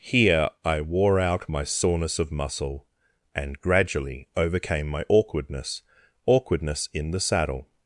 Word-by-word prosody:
Here 105 - +5 0.2
I 80 -2 +1
wore 95 +5 +3
out 90 -2 -1
my 75 -2 -3
soreness 85 +1 0
of 85 -1 -1
muscle, 70 -1 -5 0.5
and 70 +1 -6
gradually 75 -8 0
overcame 80 -3 -1
my 75 -1 -4
awkwardness 75 -10 +1 0.5
awkwardness 80 - +2
in 75 0 -4
the 95 +3 -3
saddle. 75 -8 0
80 Hz, 130 wpm, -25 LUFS, 70-90 Hz, 0.5 s, Here